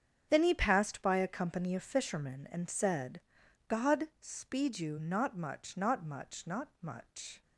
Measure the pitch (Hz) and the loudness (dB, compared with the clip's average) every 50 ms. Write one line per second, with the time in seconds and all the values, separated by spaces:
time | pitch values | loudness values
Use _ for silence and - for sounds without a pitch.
0 | _ _ _ _ _ _ 302 311 330 349 349 - - 214 190 196 214 - - - | _ _ _ _ _ _ 6 6 8 6 6 4 4 6 6 4 4 2 -4 -2
1 | - 196 185 190 190 190 - - 180 175 - 185 180 180 185 185 - - - 269 | 2 2 4 4 2 0 -2 -2 -4 -2 -2 -2 -2 -2 -2 -4 -6 0 0 0
2 | 262 - - 156 143 135 131 135 139 - - 170 175 - - - 214 196 180 143 | 0 0 -4 -4 -4 -6 -8 -10 -12 -8 -6 -6 -6 -4 -2 0 2 2 2 0
3 | 127 127 - 180 _ _ _ _ _ _ _ _ _ _ 226 220 240 285 302 262 | -4 -6 -10 -14 _ _ _ _ _ _ _ _ _ _ -2 0 4 4 4 4
4 | 311 - _ _ - - - - - _ - 262 285 285 214 175 165 151 151 156 | 2 -8 _ _ -16 -14 -14 -14 -10 _ -2 0 0 0 -2 -2 -4 -4 -4 -4
5 | 156 165 185 202 262 269 - 175 165 139 127 - - - - 180 190 226 262 214 | -4 -2 0 0 0 -2 -2 -6 -6 -8 -8 -10 -12 -12 -6 -2 0 0 0 0
6 | 170 151 143 131 - _ - - - 165 175 233 294 - _ _ - 160 123 117 | -2 -10 -8 -10 -10 _ -14 -12 -8 -6 -6 -6 -6 -8 _ _ -10 -10 -10 -10
7 | - _ _ - - - - - _ _ _ | -14 _ _ -14 -14 -14 -16 -18 _ _ _